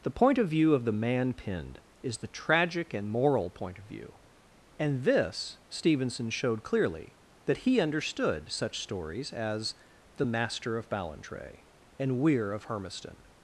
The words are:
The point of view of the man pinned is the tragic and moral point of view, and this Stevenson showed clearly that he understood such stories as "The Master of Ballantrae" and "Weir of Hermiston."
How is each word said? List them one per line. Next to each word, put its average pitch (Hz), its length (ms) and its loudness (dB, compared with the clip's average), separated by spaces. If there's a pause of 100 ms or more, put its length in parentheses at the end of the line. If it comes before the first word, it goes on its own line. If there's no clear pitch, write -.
The - 80 -2
point 269 280 6
of 202 100 2
view 156 240 6
of 123 120 2
the 117 60 4
man 123 420 0
pinned 76 480 -6 (200)
is 120 180 -6
the 110 80 -10
tragic 170 640 0
and 104 180 -4
moral 120 420 2
point 95 260 -8
of 101 60 -16
view, 107 340 -12 (640)
and 143 240 0
this 156 560 2 (100)
Stevenson 127 600 2
showed 113 320 0
clearly 117 540 0 (280)
that 147 240 2
he 254 100 4
understood 151 720 0
such - 280 -4
stories 92 520 -6
as 110 440 -4 (400)
"The 143 100 0
Master 117 540 -2
of 113 100 -8
Ballantrae" - 760 -8 (320)
and 131 200 0
"Weir 123 360 2
of 107 100 -8
Hermiston." - 640 -8 (160)